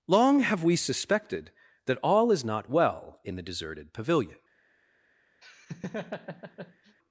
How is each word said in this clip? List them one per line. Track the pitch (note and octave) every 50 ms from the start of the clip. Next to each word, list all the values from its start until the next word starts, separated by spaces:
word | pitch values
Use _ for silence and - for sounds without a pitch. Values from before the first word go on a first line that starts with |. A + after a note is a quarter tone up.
| _
"Long | - F3 G#3 B3 C4+ C#4+ C#4+
have | A#3+ - A3 F3 E3
we | E3+ F3
suspected | E3 - - B2 - - - G3+ G#3+ - - - E2 D#2 - _ _ _ _ _ _ _
that | - B2+ - -
all | D3 F#3+ G#3+ A#3 A#3+
is | G#3 D3+ A#2+
not | A2 G#2+ G#2+ - -
well | B2+ E3 D#3+ A#2 F2 - - - - _ _
in | G2+ F#2
the | F2+
deserted | E2+ F#2 F2 E2+ E2 D#2 D#2+ D2+ D2+ D2+ _
pavilion. | - G#2+ C3+ E3+ D#3 G#2+ D#2+ - _ _ _ _ _ _ _ _ _ _ _ _ _ _ _ _ _ _ _ _ _ - - - _ _ _ D3+ - - F3 G3+ G#3+ F3+ - G#3+ - - - F3+ - - - _ - F#3 - _ _ _ _ _ _ _ _